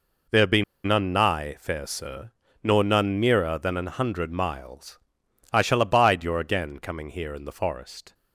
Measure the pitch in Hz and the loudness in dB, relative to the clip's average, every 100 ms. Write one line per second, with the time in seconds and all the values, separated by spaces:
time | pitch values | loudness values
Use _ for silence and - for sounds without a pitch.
0 | _ _ _ 110 101 107 101 _ 98 107 | _ _ _ 2 4 2 0 _ 0 0
1 | 95 92 104 80 73 67 - 78 67 - | 2 2 2 2 -6 -10 -6 -6 -6 -10
2 | 71 67 117 _ _ _ 107 104 101 107 | -10 -12 -16 _ _ _ 2 2 4 2
3 | 101 98 120 113 80 80 92 90 87 - | 2 2 2 2 2 -2 -2 -2 -6 -4
4 | 127 90 82 87 90 67 64 65 - - | -4 -4 -4 -2 -4 -4 -14 -18 -20 -20
5 | _ _ _ _ _ 110 - 123 107 120 | _ _ _ _ _ 0 2 2 4 6
6 | 117 92 85 85 80 98 78 71 - 80 | 6 4 -2 -4 -2 -4 -4 -10 -10 -10
7 | 76 90 78 73 71 - 92 64 67 - | -10 -8 -8 -8 -12 -4 -4 -4 -14 -20
8 | - _ _ | -20 _ _